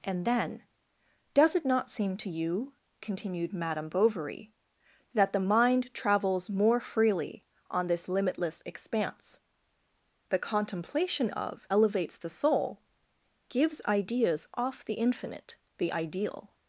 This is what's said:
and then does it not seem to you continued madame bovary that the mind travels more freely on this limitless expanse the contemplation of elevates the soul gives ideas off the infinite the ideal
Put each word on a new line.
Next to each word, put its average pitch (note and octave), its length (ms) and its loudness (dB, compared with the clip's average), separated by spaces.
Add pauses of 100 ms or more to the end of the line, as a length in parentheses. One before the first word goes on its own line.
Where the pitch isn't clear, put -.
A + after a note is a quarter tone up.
and F3+ 220 -2
then A3+ 380 -2 (680)
does D#4+ 220 6
it E4 100 0
not C4 260 2
seem F#3+ 260 -2
to G3 120 -6
you E3+ 440 -2 (280)
continued F#3 520 -4
madame D#3+ 360 -2
bovary F#3+ 640 0 (600)
that G3 200 4
the G3 60 2
mind A#3+ 540 4
travels F#3+ 560 2
more G#3+ 300 4
freely G#3+ 680 0 (240)
on F3+ 180 -2
this E3+ 220 0
limitless F#3 560 -2
expanse - 760 -4 (880)
the F#3 100 0
contemplation G#3+ 920 -2
of - 380 -6
elevates G#3 480 2
the E3 120 -10
soul A3+ 520 0 (680)
gives D#4 380 0
ideas G3+ 680 0
off C4 300 -4
the - 100 -4
infinite - 600 -4 (200)
the E3 160 -2
ideal E3 640 -6 (140)